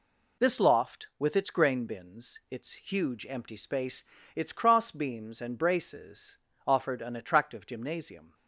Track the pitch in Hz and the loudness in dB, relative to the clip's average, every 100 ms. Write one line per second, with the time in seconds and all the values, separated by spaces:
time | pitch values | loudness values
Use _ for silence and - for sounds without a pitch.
0 | _ _ _ _ 254 - 175 117 131 - | _ _ _ _ 2 6 6 6 2 -8
1 | - _ 147 196 196 - 151 127 113 101 | -20 _ 0 2 0 2 4 2 -4 -8
2 | 90 104 - - _ 127 - - - 196 | -12 -8 -6 -6 _ -10 -6 -8 -4 -2
3 | 151 117 - 131 - 110 - 135 127 - | -2 -4 -8 -8 -8 -8 -4 -2 -2 -4
4 | - - - - 156 - 233 226 220 147 | -6 -20 -10 -6 -6 2 4 4 2 -4
5 | 143 117 110 110 120 117 165 180 - - | -4 -4 -8 -8 -6 0 2 2 0 -4
6 | 87 - - - _ _ - 135 - 123 | -12 -8 -8 -8 _ _ 2 2 2 -6
7 | 117 120 - 156 - 110 - 113 127 165 | -6 -8 2 2 2 -12 -12 -10 -6 -6
8 | - 85 80 _ | -6 -10 -20 _